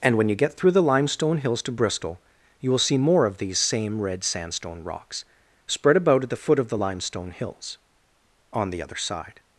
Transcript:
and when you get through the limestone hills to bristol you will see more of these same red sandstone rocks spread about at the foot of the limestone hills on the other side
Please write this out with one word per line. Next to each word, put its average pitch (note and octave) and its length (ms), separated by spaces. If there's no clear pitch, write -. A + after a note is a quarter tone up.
and A#2+ 160
when A2 120
you G#2 60
get D3 180
through F#3 180
the F#3 120
limestone D3 540
hills B2+ 260
to - 80
bristol G#2 500
you C3 120
will B2+ 80
see C#3 180
more D3 280
of G2 120
these F#2+ 220
same A2 420
red F#2+ 220
sandstone E2+ 600
rocks - 420
spread D3+ 300
about D3 260
at B2 60
the B2+ 60
foot C#3+ 240
of A#2 100
the A#2 80
limestone F#2 560
hills - 460
on G2+ 160
the F2 120
other - 160
side - 440